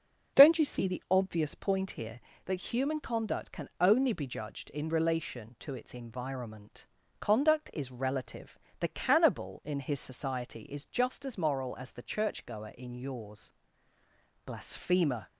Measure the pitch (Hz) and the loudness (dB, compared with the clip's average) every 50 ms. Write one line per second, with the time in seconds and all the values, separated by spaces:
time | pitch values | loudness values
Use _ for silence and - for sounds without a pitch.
0 | _ _ _ _ _ _ _ - 285 320 330 - 302 - - - 208 180 185 - | _ _ _ _ _ _ _ 10 10 10 10 4 2 2 2 0 0 0 0 -4
1 | _ _ 190 190 190 - - 170 156 147 - _ - - 196 190 190 185 - - | _ _ 2 2 2 2 0 0 0 0 -2 _ 0 0 0 2 0 -4 -4 -6
2 | 117 110 110 - - - - - _ - 190 185 - - - 240 269 285 311 302 | -6 -6 -8 -12 -16 -20 -20 -16 _ -4 -4 -4 -4 -2 -2 0 0 0 -2 -4
3 | - - 233 226 220 202 151 113 - - - - - - _ _ 175 190 220 254 | -4 -2 -2 -2 0 0 -2 -4 -4 -8 -10 -10 -10 -10 _ _ 6 6 6 6
4 | 269 269 190 - 143 123 - 123 107 107 - - - - - 147 151 160 160 160 | 4 2 0 0 -4 -4 -4 -6 -6 -6 -8 -12 -14 -8 -6 -4 -2 0 2 2
5 | 160 165 165 160 - - - 123 107 117 120 _ - - 135 117 - - - 123 | 2 2 2 0 -2 -6 -10 -10 -10 -12 -14 _ -8 -8 -8 -8 -8 -10 -10 -10
6 | 120 113 117 127 123 135 135 131 123 110 107 107 101 - _ - - _ _ _ | -10 -8 -6 -6 -4 -4 -4 -4 -6 -6 -8 -10 -14 -14 _ -18 -18 _ _ _
7 | _ _ _ _ - - 214 247 294 311 311 302 _ - - - 135 123 127 120 | _ _ _ _ 2 4 4 6 6 4 4 2 _ -8 -6 -4 -4 -4 -4 -2
8 | 135 131 139 135 - - - 110 - - - _ _ _ _ _ 175 160 _ - | 0 0 0 0 -2 -4 -8 -8 -12 -14 -18 _ _ _ _ _ -4 -4 _ -4
9 | - - 269 330 349 247 147 120 98 95 95 - _ - 147 139 131 - 147 135 | 2 2 4 6 6 4 4 2 -8 -8 -10 -10 _ -4 -4 -4 -2 0 0 0
10 | - - 131 - - 135 131 127 123 - - 117 110 - - 147 - _ - - | 0 -2 -2 -4 -4 -2 -2 -4 -6 -6 -8 -10 -8 -8 -8 -8 -8 _ 0 0
11 | 247 254 - - - 269 - - 170 151 139 135 131 127 95 - 127 - - - | 0 0 -2 -6 -6 -6 -4 0 0 0 0 0 -2 -4 -6 -6 -8 -8 -8 -10
12 | - - - 208 214 214 - - - - 117 107 107 104 - - 127 123 123 123 | -10 -6 -2 -2 -2 -2 -2 -6 -10 -8 -8 -8 -8 -10 -10 -10 -8 -8 -8 -6
13 | 123 139 131 120 107 101 107 - - - _ _ _ _ _ _ _ _ _ _ | -6 -6 -6 -6 -8 -10 -10 -12 -12 -14 _ _ _ _ _ _ _ _ _ _
14 | _ _ _ _ _ _ _ _ _ - 117 110 - - - - - - 180 185 | _ _ _ _ _ _ _ _ _ -8 -8 -4 -4 -6 -6 -6 0 2 2 4
15 | 175 147 127 110 98 - _ | 4 2 2 -2 -6 -10 _